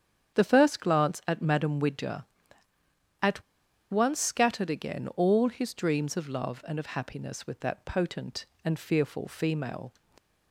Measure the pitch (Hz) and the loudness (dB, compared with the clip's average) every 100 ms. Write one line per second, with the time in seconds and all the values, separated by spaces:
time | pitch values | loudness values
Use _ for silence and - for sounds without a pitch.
0 | _ _ _ - 196 254 294 - 180 156 | _ _ _ 2 6 8 6 4 2 4
1 | 151 - - 165 156 151 151 147 143 139 | 4 0 -4 -2 2 2 2 0 -2 -2
2 | 131 117 - _ _ - _ _ _ _ | -6 -8 -12 _ _ -20 _ _ _ _
3 | _ _ 202 196 _ _ _ _ _ 196 | _ _ 0 0 _ _ _ _ _ 0
4 | 247 302 - - 233 - 170 147 - - | 0 0 -4 2 2 2 -4 -4 -6 -6
5 | - - 180 214 240 - 247 - 170 151 | -6 2 4 4 2 -2 -8 -2 0 0
6 | 151 175 147 131 131 123 - 156 151 139 | 0 -4 -4 -4 -4 -6 -6 -6 -4 -6
7 | 127 139 139 135 - 131 127 - - 190 | -6 -10 -10 -10 -10 -6 -6 -6 -4 -2
8 | 175 - 127 - - _ 160 160 - 160 | 0 -4 -8 -12 -14 _ -4 -4 0 0
9 | 139 - - - 160 156 127 - 123 _ | 0 -4 -10 -4 -2 -2 -4 -8 -12 _
10 | _ _ _ _ _ | _ _ _ _ _